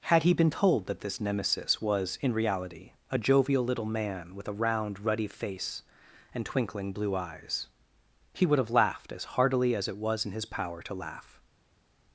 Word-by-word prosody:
Had 165 -2 +5
he 175 +1 +7
been 165 -2 +4
told 165 - +3
that - - -4
this 105 +4 -5
Nemesis 100 -1 +1
was 100 -4 0
in 130 -4 +1
reality 95 -6 -2 0.2
a 130 - +2
jovial 135 +2 +4
little 120 -2 -1
man 100 -5 -4
with 100 0 -11
a 105 - -3
round, 110 -2 -1
ruddy 110 0 0
face 95 -1 -5 0.5
and - - -4
twinkling 100 -6 -2
blue 105 -2 -2
eyes 90 -3 -4 0.7
he 185 - +4
would 150 -4 +4
have 115 -3 0
laughed 120 - +3
as - - -6
heartily 125 -1 +3
as 100 -3 -1
it - - -5
was 110 +1 -1
in 100 - -5
his 110 +2 -4
power 85 -6 -6
to - - -8
laugh. 95 -1 -10
110 Hz, 185 wpm, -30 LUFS, 100-125 Hz, 0.7 s, he